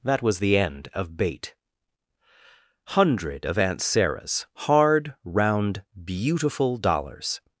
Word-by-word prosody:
That 135 +1 +1
was 110 -6 +1
the 100 0 +4
end 80 -8 -2
of 85 -4 -6
bait - - -3 1.4
hundred 115 - +2
of - - -3
Aunt 95 -1 +1
Sarah's, - - +1
hard, 150 0 +4
round, 105 +2 0 0.2
beautiful 130 - -1
dollars. 110 - -2
105 Hz, 110 wpm, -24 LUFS, 95-145 Hz, 1.4 s, the